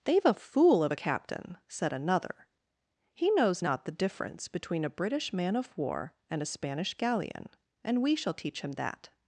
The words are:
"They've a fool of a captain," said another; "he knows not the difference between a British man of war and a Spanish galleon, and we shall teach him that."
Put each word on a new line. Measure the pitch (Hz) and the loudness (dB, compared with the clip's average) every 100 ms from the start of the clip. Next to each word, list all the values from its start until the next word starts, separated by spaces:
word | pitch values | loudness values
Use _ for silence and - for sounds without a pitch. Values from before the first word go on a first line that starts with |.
"They've | - 359 | 4 4
a | 330 | 4
fool | 208 - 254 349 202 | 2 -2 6 8 8
of | 156 | 4
a | |
captain," | 147 160 127 - - - 180 _ | 0 -2 -2 -4 -10 -10 -18 _
said | - 156 | -4 -2
another; | 135 151 185 - - - _ _ _ _ _ _ | -2 0 0 0 -12 -16 _ _ _ _ _ _
"he | - 349 | -2 2
knows | 415 220 180 | 4 4 2
not | 165 131 - | 0 -2 -4
the | |
difference | 156 190 - - 165 - | -2 -2 -2 -8 -8 -10
between | 170 - 165 | -8 -4 -2
a | 151 | -2
British | - 190 285 - | -2 -2 -2 -4
man | 185 180 233 | -2 0 -2
of | 254 - | -4 -4
war | 131 71 165 _ _ | -4 -4 -6 _ _
and | 160 | -6
a | 147 | -6
Spanish | - 143 139 - - | -6 -6 -4 -6 -4
galleon, | 240 226 - 50 50 _ _ _ | -2 -2 -4 -10 -14 _ _ _
and | - 240 | -2 0
we | 269 302 | 2 2
shall | 190 | 0
teach | 160 151 - | -4 -6 -6
him | 143 | -8
that." | 139 131 - - _ | -4 -6 -6 -18 _